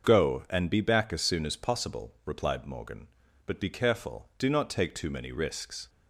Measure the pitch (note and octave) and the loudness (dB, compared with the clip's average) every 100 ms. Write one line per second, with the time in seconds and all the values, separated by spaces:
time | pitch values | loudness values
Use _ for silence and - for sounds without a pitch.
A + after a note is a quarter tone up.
0 | - G#2+ D2 C2 - F#2 F2 G2+ G2+ A2+ | 8 6 6 0 -2 0 2 2 4 2
1 | A2 E2 - E2+ D#2 - - A#2+ - B1 | 2 -4 -2 0 -2 -4 -2 -2 -4 -8
2 | G#1+ _ - D2 D2 C2 C#2 B1 A1+ G#1+ | -10 _ -10 -2 -2 -2 -6 -12 -12 -14
3 | - _ _ _ - - F#2+ - A#2+ A2+ | -16 _ _ _ -8 -4 -4 0 0 0
4 | - A1 - _ C3 D3 C3 - F2 - | -4 -12 -16 _ 2 2 0 0 -2 -2
5 | D#2 C2+ B1+ B1+ D2+ - - - - _ | -6 -6 -8 -4 -4 -4 -10 -14 -16 _